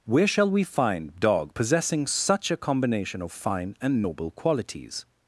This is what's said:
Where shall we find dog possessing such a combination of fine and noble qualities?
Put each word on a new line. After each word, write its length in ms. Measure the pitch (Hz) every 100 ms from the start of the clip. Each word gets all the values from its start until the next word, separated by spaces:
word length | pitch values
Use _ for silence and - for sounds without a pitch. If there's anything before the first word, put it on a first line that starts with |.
Where 200 | - 123
shall 240 | 202 - 202
we 140 | 196
find 520 | 190 - 120 87 78 85
dog 320 | 110 92 76
possessing 520 | - 117 165 - 156 139
such 440 | - - 196 -
a 60 | 170
combination 680 | - 135 127 110 92 95
of 100 | 85
fine 440 | - 104 95 92 104
and 220 | 135 127
noble 320 | 98 76 82
qualities? 760 | - 165 143 101 73 57 - - _